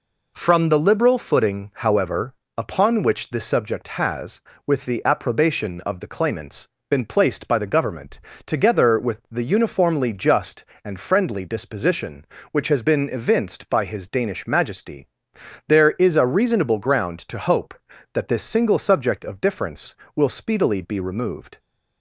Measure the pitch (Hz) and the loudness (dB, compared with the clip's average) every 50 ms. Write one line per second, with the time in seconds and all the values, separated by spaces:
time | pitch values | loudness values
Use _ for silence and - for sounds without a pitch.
0 | _ _ _ _ _ _ _ - - - 175 165 165 160 156 147 156 185 214 202 | _ _ _ _ _ _ _ -4 2 4 4 4 4 4 2 4 4 2 2 4
1 | 233 247 254 233 - - 156 131 113 101 98 101 101 101 _ - - 113 104 101 | 4 2 2 2 0 0 2 2 2 0 -2 -4 -10 -12 _ -2 0 2 2 2
2 | 95 85 87 90 110 131 _ _ _ _ _ - 110 - - - 196 226 233 220 | 2 0 -2 -4 -4 -6 _ _ _ _ _ -10 -10 -6 0 2 2 2 2 2
3 | 156 117 107 - - - 123 117 - - 143 123 110 104 110 87 _ - - - | 2 0 0 0 -4 -6 -6 -6 -2 0 -2 -2 0 -4 -8 -8 _ -12 -6 -4
4 | 170 107 80 67 69 - - - _ - - _ _ - 143 123 - 123 123 - | -4 -2 -2 -6 -10 -12 -12 -16 _ -20 -20 _ _ -2 -2 -2 0 -4 -4 0
5 | - 127 147 - - 131 113 139 160 165 151 - 110 95 87 87 - 98 98 90 | 2 0 0 0 -2 -2 0 2 2 2 0 -2 -6 -6 -8 -6 -6 -6 -6 -6
6 | 98 - - - 160 156 107 80 76 - - - - _ _ _ _ _ 143 135 | -10 -16 -4 -4 -2 -2 -2 -6 -10 -12 -12 -14 -14 _ _ _ _ _ -2 -2
7 | 117 - - 196 196 135 107 - - _ 120 110 104 98 120 160 143 110 87 76 | -2 0 0 2 2 2 0 -4 -2 _ 0 0 0 0 0 0 0 0 -6 -8
8 | 69 - - - - - - - - - 160 135 156 226 220 165 131 117 113 113 | -14 -16 -18 -20 -20 -20 -20 -18 -8 -6 -2 2 2 4 4 6 4 4 4 2
9 | - 120 107 - _ _ 113 117 120 127 180 226 233 - - - 180 170 165 147 | 0 -2 -4 -4 _ _ -6 -6 -2 0 2 0 0 0 2 0 2 2 2 0
10 | 131 120 104 95 127 151 135 107 95 - - - - _ - - _ 107 98 90 | -2 -2 -4 0 2 2 2 2 2 -4 -14 -16 -20 _ -20 -12 _ -10 -10 -8
11 | - - 185 202 196 139 107 98 95 85 110 107 - _ 113 101 107 165 170 - | -2 0 0 2 2 0 -4 -6 -6 -6 -6 -8 -6 _ -10 -2 0 0 0 0
12 | 120 85 73 71 - _ - - - - - 151 135 - 151 127 110 156 156 143 | -6 -10 -10 -14 -20 _ -20 -20 -20 -4 -4 -4 0 0 0 2 2 2 2 2
13 | 143 - - 120 113 160 220 170 107 - - - - _ - 113 104 87 107 101 | 0 -4 -6 -4 0 0 2 2 0 -4 -8 -12 -6 _ 0 0 0 -2 -6 -8
14 | 90 - - 127 120 107 92 - - 120 131 165 170 110 98 - - - 76 69 | -8 -4 -4 -2 -2 -2 -6 -8 -4 -2 0 0 0 -2 -6 -10 -12 -14 -16 -16
15 | 67 _ _ _ _ _ _ - - - - - _ - 151 156 156 151 - - | -18 _ _ _ _ _ _ -20 -20 -20 -20 -20 _ 4 4 6 6 4 4 4
16 | 180 185 156 151 127 127 135 190 240 233 233 208 156 120 113 101 95 131 139 120 | 2 4 6 4 2 4 2 2 2 2 2 0 2 2 0 0 2 0 2 2
17 | 95 87 87 85 - - - 101 - - 175 110 - _ - _ _ _ - - | 0 -2 -6 -10 -12 -12 -10 -6 0 2 0 0 0 _ -18 _ _ _ -20 -20
18 | _ _ _ 113 101 - 120 110 - - - 226 240 214 196 147 - - 196 151 | _ _ _ -4 0 0 -2 -2 -2 0 0 0 2 4 2 2 4 2 2 2
19 | 120 123 104 - - - 101 95 - 190 - - 107 85 73 - - - - _ | 2 -2 -2 -2 -6 -12 -8 -2 -2 -2 -2 -2 -6 -6 -6 -10 -12 -14 -14 _
20 | - - _ - 147 123 - - - - 220 202 185 127 104 98 87 - 107 98 | -20 -8 _ 2 2 2 0 -4 -2 -2 0 2 2 2 2 -2 -2 -4 -4 -4
21 | 92 92 92 110 127 135 80 65 - - - _ _ _ _ _ _ _ _ _ | -4 -4 -4 -4 -4 -4 -6 -8 -12 -18 -20 _ _ _ _ _ _ _ _ _